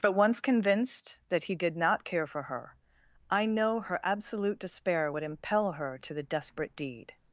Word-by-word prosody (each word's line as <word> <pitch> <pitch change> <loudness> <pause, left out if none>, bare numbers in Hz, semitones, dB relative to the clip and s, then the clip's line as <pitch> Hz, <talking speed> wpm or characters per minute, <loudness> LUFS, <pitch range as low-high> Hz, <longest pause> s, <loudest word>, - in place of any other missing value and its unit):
But 205 -2 +5
once 210 +4 +6
convinced 235 -1 +3
that 175 -3 +1
he 195 - -3
did 170 -1 -1
not 165 -1 +3
care 170 -3 -1
for 150 0 -7
her, - - -9 0.5
I 200 +2 +3
know 220 +1 +2
her 180 -4 -3
absolute 205 +2 0
despair 175 -5 -1
would 150 +1 -4
impel 195 +6 0
her 140 -4 -7
to 155 - -11
the 150 - -5
desperate 155 +1 -4
deed." 130 -6 -9
180 Hz, 180 wpm, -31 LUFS, 155-210 Hz, 0.5 s, once